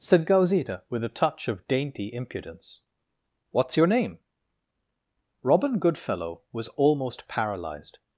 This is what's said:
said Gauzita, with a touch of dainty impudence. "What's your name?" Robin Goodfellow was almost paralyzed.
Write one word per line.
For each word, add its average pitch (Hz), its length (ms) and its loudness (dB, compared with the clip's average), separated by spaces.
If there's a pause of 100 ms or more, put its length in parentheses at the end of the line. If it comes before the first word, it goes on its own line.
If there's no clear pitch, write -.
said 165 220 4
Gauzita, 180 640 2
with 117 140 -2
a 117 120 -6
touch - 340 -2
of 104 180 -6
dainty 131 460 -4
impudence. 87 720 -10 (680)
"What's - 240 0
your 160 100 8
name?" 170 340 0 (1200)
Robin 196 340 2
Goodfellow 92 640 -2 (140)
was 113 160 -6
almost 139 580 0
paralyzed. 90 720 -6 (180)